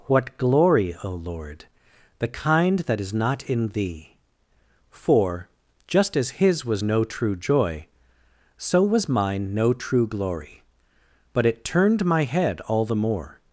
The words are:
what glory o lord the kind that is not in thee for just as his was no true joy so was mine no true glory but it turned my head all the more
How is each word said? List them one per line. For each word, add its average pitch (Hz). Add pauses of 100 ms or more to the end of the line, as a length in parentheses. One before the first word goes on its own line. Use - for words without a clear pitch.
what 131
glory 127
o 98
lord 82 (540)
the 117
kind 170
that 113
is 98
not 117
in 117
thee 90 (720)
for 92 (380)
just 190
as 127
his 180
was 107
no 110
true 107
joy 90 (680)
so -
was 208
mine 98
no 113
true 123
glory 95 (680)
but 120
it 117
turned 202
my 165
head 131
all 110
the 110
more 104 (120)